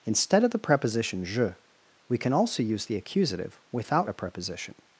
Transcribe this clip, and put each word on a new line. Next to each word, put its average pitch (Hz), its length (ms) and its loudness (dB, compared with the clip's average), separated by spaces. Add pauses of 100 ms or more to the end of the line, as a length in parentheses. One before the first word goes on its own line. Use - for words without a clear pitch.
Instead 190 400 4
of 240 80 2
the 233 60 -4
preposition 113 640 0
"je" 98 320 0 (520)
we 123 100 0
can 123 160 0
also 202 300 0
use 107 220 -2
the 107 120 -4
accusative 98 600 -4 (120)
without 139 380 0
a 104 80 -6
preposition. 90 600 -10 (260)